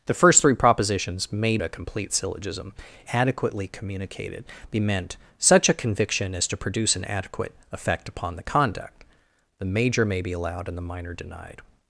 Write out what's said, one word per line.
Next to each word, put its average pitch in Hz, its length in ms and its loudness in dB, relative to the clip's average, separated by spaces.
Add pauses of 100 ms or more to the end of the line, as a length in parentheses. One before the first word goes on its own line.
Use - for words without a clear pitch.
The 135 80 0
first 175 260 8
three 139 140 6
propositions 101 760 2
may 110 300 2
a 85 60 -4
complete - 440 -8
syllogism. 92 640 -6 (400)
Adequately 120 540 0
communicated, 95 800 -8 (240)
be 113 100 0
meant 98 380 0 (220)
such - 300 6
a 165 40 4
conviction 101 640 0
as 90 140 -2
to 101 80 -4
produce 107 380 0
an 95 100 -6
adequate - 500 -6 (160)
effect - 380 -2
upon 87 260 -6
the 87 80 -12
conduct, - 640 -2 (540)
the 98 60 -6
major 113 400 2
may 95 160 0
be 90 120 -4
allowed 87 360 -4
and 87 80 -6
the 87 60 -6
minor 87 300 -8
denied. 85 500 -14 (260)